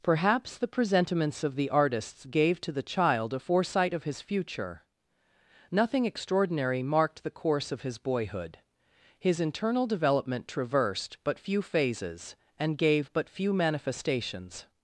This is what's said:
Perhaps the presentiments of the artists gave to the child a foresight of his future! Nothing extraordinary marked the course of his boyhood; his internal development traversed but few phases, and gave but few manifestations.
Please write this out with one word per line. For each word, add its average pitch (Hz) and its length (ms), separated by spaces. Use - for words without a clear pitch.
Perhaps 185 540
the 247 100
presentiments 180 760
of 139 120
the 139 140
artists 131 560
gave 156 360
to - 100
the 135 100
child 123 520
a 131 60
foresight 180 560
of 165 120
his 143 160
future! 107 640
Nothing 233 340
extraordinary 165 800
marked 156 400
the 156 80
course 147 420
of 135 80
his 123 160
boyhood; 101 640
his 170 220
internal 226 460
development 139 600
traversed 123 760
but 143 140
few 196 260
phases, 107 720
and 156 180
gave 151 360
but 160 160
few 196 240
manifestations. 135 1120